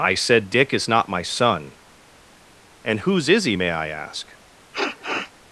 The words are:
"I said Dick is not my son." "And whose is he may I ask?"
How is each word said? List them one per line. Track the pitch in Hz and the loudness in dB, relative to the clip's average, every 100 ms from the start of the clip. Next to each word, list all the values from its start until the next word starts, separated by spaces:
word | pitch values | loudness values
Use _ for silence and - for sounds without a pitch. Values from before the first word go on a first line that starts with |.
"I | 92 | 0
said | 95 - 117 98 | 0 4 2 4
Dick | 117 139 | 0 2
is | 110 - | 0 2
not | 113 - | 2 2
my | 92 | -4
son." | - - 120 85 71 - - - - - - - - - _ - | -4 0 2 2 -6 -20 -20 -20 -20 -20 -20 -20 -20 -20 _ -10
"And | 123 107 | -4 -2
whose | 180 196 139 | 0 0 4
is | 139 | 2
he | - | 2
may | 95 90 | 0 0
I | 82 78 | 0 -4
ask?" | 76 71 - - - - - - - - - - - - - - | -8 -10 -12 -14 -20 -20 -20 -14 -8 -8 -8 -8 -8 -10 -18 -20